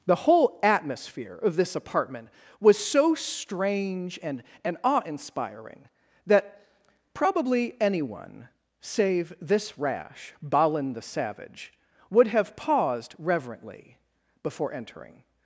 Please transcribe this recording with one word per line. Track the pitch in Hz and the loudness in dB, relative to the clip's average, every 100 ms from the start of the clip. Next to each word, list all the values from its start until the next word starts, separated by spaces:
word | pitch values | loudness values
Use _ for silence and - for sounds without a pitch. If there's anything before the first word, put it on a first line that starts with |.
The | - | 2
whole | 175 - 339 294 - | 2 6 6 6 4
atmosphere | 208 196 147 120 - - 104 | 2 2 0 -8 -10 -12 -12
of | 87 208 | -2 0
this | 165 175 | 0 -2
apartment | - - 170 131 127 113 _ - _ | -4 -2 -2 -2 -8 -16 _ -20 _
was | 208 208 | 6 6
so | - 285 320 | 2 2 4
strange | 320 - - - 180 196 202 196 185 180 - | 2 -4 -10 -10 -4 -2 -2 -4 -6 -8 -8
and | 160 131 - - | -8 -8 -12 -8
and | - 170 | -8 -2
awe | 254 285 | 0 0
inspiring | 170 147 - - 110 104 113 - - _ _ _ | -2 -10 -8 -8 -8 -8 -16 -18 -20 _ _ _
that | 175 202 - - _ _ _ _ _ | 2 2 2 -20 _ _ _ _ _
probably | - 330 381 254 247 240 - | -2 0 2 0 0 -2 0
anyone | 202 185 135 95 - 101 120 _ _ _ | 0 0 -4 -8 -14 -20 -20 _ _ _
save | - - 196 180 165 180 | -6 0 2 2 -2 -10
this | 151 202 - - | -2 -2 -2 -4
rash | 143 101 78 - - - | -4 -4 -8 -18 -20 -16
Balin | 147 143 156 151 135 | 0 2 4 2 -4
the | 113 | -6
Savage | - 160 113 104 - - - _ _ _ _ | -6 -4 -4 -6 -16 -16 -20 _ _ _ _
would | 208 233 | 4 4
have | 220 190 | 2 -2
paused | - - 285 156 120 113 - | -6 0 0 2 -2 -8 -8
reverently | 160 170 123 110 110 101 - _ _ _ _ _ | -2 -2 -2 -14 -14 -18 -20 _ _ _ _ _
before | 156 - 143 | -10 -6 -6
entering. | 135 113 - - - _ _ | -6 -12 -16 -18 -20 _ _